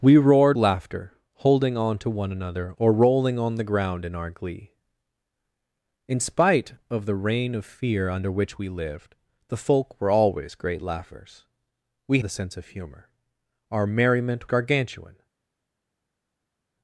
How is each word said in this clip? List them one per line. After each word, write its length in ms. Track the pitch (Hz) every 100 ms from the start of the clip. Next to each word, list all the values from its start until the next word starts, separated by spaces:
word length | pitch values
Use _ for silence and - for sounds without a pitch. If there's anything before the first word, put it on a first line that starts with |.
We 140 | 131 147
roared 400 | 139 139 143 135
laughter, 580 | 104 95 - 92 92 _ _ _
holding 420 | 135 139 135 120
on 200 | 110 110
to 100 | 127
one 220 | 104 98
another 420 | 95 90 87 90 -
or 160 | 113
rolling 460 | 110 123 135 131 123
on 160 | 117
the 100 | 113
ground 400 | 104 104 95 90
in 100 | 87
our 160 | 87 85
glee. 440 | 85 90 80 101 _ _ _ _ _ _ _ _ _ _ _ _ _ -
In 140 | 127
spite 540 | - - 180 160 - - _
of 160 | 113 101
the 80 |
reign 400 | 98 104 117 123
of 100 | 117
fear 460 | - - 127 104 92
under 200 | 92 98
which 280 | 95 101 -
we 100 | 95
lived, 480 | 90 80 73 _ _ _ _ _
the 80 | 113
Folk 420 | - 139 131 -
were 120 | 98
always 440 | 107 107 87 71
great 280 | - 87 87
laughers. 640 | 90 82 82 - - - _ _ _ _ _ _ -
We 140 | 135
the 80 | 107
sense 300 | - 92 -
of 80 | -
humor. 420 | 98 85 - _ _ _ _ _ _ _
Our 160 | 110 104
merriment 640 | 110 123 123 123 120 -
Gargantuan. 720 | 123 120 143 123 - 85 - _ _ _ _ _ _ _ _ _ _ _ _ _ _ _ _